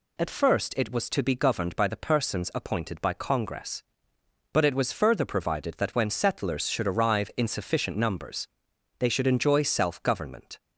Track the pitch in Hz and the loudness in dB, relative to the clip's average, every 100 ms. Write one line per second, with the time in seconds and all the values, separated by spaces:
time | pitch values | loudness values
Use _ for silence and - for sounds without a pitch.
0 | _ - - - 277 131 - - 110 120 | _ -6 -6 2 4 4 0 -4 -2 -2
1 | - - 135 127 139 117 87 - 101 - | -2 -2 0 2 2 2 -2 0 0 -2
2 | - 151 - 92 90 - - 95 80 82 | 0 0 2 -2 -2 -6 -2 -4 -4 -4
3 | 95 90 - 131 107 - - - _ _ | -4 -4 -2 -2 -2 -8 -10 -12 _ _
4 | _ _ _ _ _ 151 147 131 131 - | _ _ _ _ _ 2 2 2 -2 2
5 | 214 202 - 95 85 78 85 - 98 123 | 2 4 0 0 0 -2 -4 -4 -2 0
6 | 107 - 196 - 92 76 - - 98 95 | 0 2 0 0 -4 -2 -4 -2 0 2
7 | 113 104 104 - 117 - - - - 87 | 2 2 0 -2 -2 -4 -2 -2 0 0
8 | 113 90 69 - - _ _ _ _ _ | 0 -2 -6 -10 -12 _ _ _ _ _
9 | 123 - 131 123 147 143 143 - 90 - | 0 2 2 4 4 2 2 0 0 0
10 | - 110 73 60 _ - _ | -2 -2 -4 -10 _ -20 _